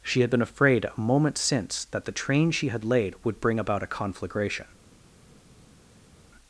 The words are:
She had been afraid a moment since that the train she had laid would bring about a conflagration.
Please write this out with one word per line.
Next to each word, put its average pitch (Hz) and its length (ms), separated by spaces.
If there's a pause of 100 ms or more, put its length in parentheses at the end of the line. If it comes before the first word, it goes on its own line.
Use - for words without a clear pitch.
She - 180
had 120 100
been 123 100
afraid 123 440
a - 140
moment 135 380
since - 480
that - 200
the 110 60
train 151 400
she 156 180
had 113 140
laid 110 300 (100)
would 107 160
bring 113 200
about 101 240
a - 40
conflagration. 101 800 (1800)